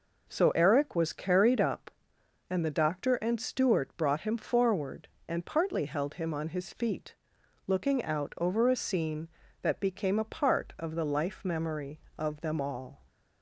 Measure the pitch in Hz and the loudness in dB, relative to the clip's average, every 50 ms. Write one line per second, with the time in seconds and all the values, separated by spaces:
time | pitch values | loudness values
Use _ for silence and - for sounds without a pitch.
0 | _ _ _ _ _ _ - - 185 156 - - 170 185 220 269 294 _ - 170 | _ _ _ _ _ _ 0 4 4 4 6 6 4 6 6 4 4 _ 0 0
1 | 165 - - - - - 180 190 208 240 254 220 175 143 123 - _ - _ _ | 0 0 -2 -8 0 2 4 6 6 6 4 4 2 2 0 -4 _ -20 _ _
2 | _ _ _ _ _ _ _ _ _ _ 185 180 160 160 147 - 156 156 185 - | _ _ _ _ _ _ _ _ _ _ -2 0 0 0 2 2 2 2 2 0
3 | - 262 254 - - 233 240 226 - - - - 262 262 220 160 135 _ _ - | 0 0 0 0 0 -2 -2 -2 -4 -6 0 0 4 4 4 2 2 _ _ 0
4 | 165 143 143 151 - 220 226 226 - - - 240 247 233 214 165 143 139 - 160 | 0 0 0 0 -2 -4 -4 -4 -4 0 2 2 4 4 2 0 -2 -6 -8 -12
5 | - - _ _ - - 165 170 170 - - 311 370 392 - 202 147 135 135 151 | -16 -20 _ _ -8 -4 -4 -4 -4 0 0 0 0 2 0 -2 -2 -2 -2 -2
6 | 143 147 - - 165 165 156 147 151 160 156 180 185 - - _ 233 233 180 - | -2 -2 -4 -4 -4 -4 -2 -4 -4 -4 -4 -6 -8 -8 -6 _ -2 -2 -2 -4
7 | _ - - _ _ _ _ _ _ _ _ _ _ - 190 185 - 277 277 269 | _ -16 -20 _ _ _ _ _ _ _ _ _ _ -2 -2 0 0 0 0 0
8 | - - 156 151 147 - - - 170 180 190 220 240 254 254 240 - - - 170 | 0 -2 -2 -2 -2 -6 -4 -2 -2 0 2 2 2 2 2 0 -2 -2 -2 0
9 | 160 156 156 151 165 - _ _ - - _ _ - 170 143 - - 196 185 - | 0 -2 -2 -4 -6 -10 _ _ -20 -20 _ _ -2 -2 -2 0 -2 -4 -2 -2
10 | - 185 196 214 220 - - - 302 262 165 - - - - - 165 160 160 165 | -2 0 0 0 -2 -4 -4 -2 2 2 2 2 -2 -6 -10 -8 -8 -6 -4 -2
11 | 160 147 143 147 160 196 - - - 185 170 160 165 165 156 151 143 139 151 - | -2 0 0 0 0 -2 -6 -6 -4 -4 -2 -2 -2 -2 -4 -6 -6 -8 -12 -14
12 | - - _ - 156 151 151 147 - 160 156 147 139 143 135 123 131 - 139 - | -18 -20 _ -4 -4 -4 -4 -4 -4 -4 -2 -2 -2 -4 -4 -6 -8 -12 -16 -20
13 | _ _ _ _ _ _ _ _ | _ _ _ _ _ _ _ _